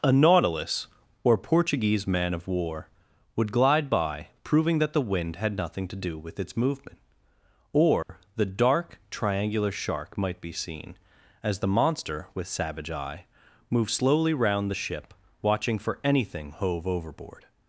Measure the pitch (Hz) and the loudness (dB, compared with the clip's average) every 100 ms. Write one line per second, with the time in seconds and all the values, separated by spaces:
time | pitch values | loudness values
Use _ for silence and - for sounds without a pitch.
0 | 139 135 156 180 101 80 80 - - _ | 6 6 8 6 4 -2 -4 -6 -8 _
1 | _ _ 123 110 - 165 170 139 107 104 | _ _ 2 2 4 2 2 0 2 0
2 | 95 90 90 87 90 90 85 78 - _ | 0 0 0 -2 -2 -2 -2 -6 -12 _
3 | _ _ _ - 107 113 131 151 143 101 | _ _ _ -4 0 2 2 2 0 0
4 | 80 76 - _ - 151 160 160 151 156 | 0 -4 -12 _ 2 2 4 2 2 0
5 | 117 95 82 80 107 98 85 - 92 98 | 0 0 0 -2 -2 -2 -4 -4 -6 -4
6 | 90 78 80 - 90 - 127 143 - - | -6 -6 -8 -8 -4 -2 -2 -2 -10 -20
7 | _ _ _ _ _ _ _ 143 165 98 | _ _ _ _ _ _ _ 2 4 4
8 | - - _ - 101 95 120 151 175 - | 0 -12 _ -2 -2 2 2 2 -2 -18
9 | _ - 107 98 104 107 104 - - 78 | _ -4 -2 0 0 0 -2 -2 -4 -4
10 | 76 - 98 87 85 - - 78 - - | -4 -2 -2 -4 -8 -8 -8 -10 -12 -16
11 | _ _ _ _ 110 98 98 101 143 156 | _ _ _ _ -4 0 0 2 0 -2
12 | - 76 - - 87 - 80 78 76 76 | -6 -8 -8 -10 -8 -6 -6 -6 -8 -6
13 | 69 73 - _ _ _ _ 120 110 - | -8 -10 -16 _ _ _ _ 0 0 0
14 | 131 151 160 147 110 101 101 98 - 78 | 2 2 0 0 0 0 -2 -4 -6 -8
15 | - - _ _ 104 107 - 110 - - | -10 -20 _ _ 0 0 0 -2 -4 -2
16 | 143 139 107 82 73 76 95 85 90 90 | 2 2 0 -8 -10 -4 -2 -2 -2 -2
17 | 80 76 - - - _ | -4 -12 -16 -16 -20 _